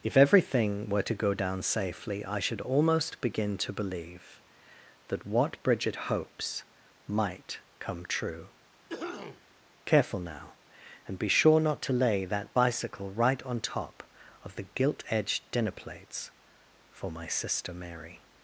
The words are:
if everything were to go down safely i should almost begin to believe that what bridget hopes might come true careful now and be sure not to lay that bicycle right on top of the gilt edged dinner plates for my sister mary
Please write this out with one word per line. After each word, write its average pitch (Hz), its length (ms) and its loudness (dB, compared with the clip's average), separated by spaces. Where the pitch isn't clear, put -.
if 110 140 4
everything 117 720 6
were 101 140 2
to - 100 -2
go 101 200 2
down 95 280 -2
safely 98 640 -4
i 101 140 -4
should 104 220 -4
almost 156 600 2
begin 104 380 -2
to - 120 -4
believe 90 720 -8
that 98 160 -6
what 117 360 0
bridget 113 340 2
hopes - 680 -4
might 104 540 -4
come 87 260 -6
true 85 420 -6
careful 127 360 2
now 82 340 -10
and 95 120 -6
be 107 100 0
sure 156 320 6
not 151 220 0
to 135 100 -2
lay 113 320 4
that 101 320 -2
bicycle 120 560 2
right 117 340 2
on 123 160 -2
top - 440 -6
of - 120 -12
the 98 80 -6
gilt - 460 0
edged - 420 -2
dinner 110 200 2
plates - 600 -14
for - 180 -6
my 82 160 -8
sister - 480 -4
mary 85 480 -10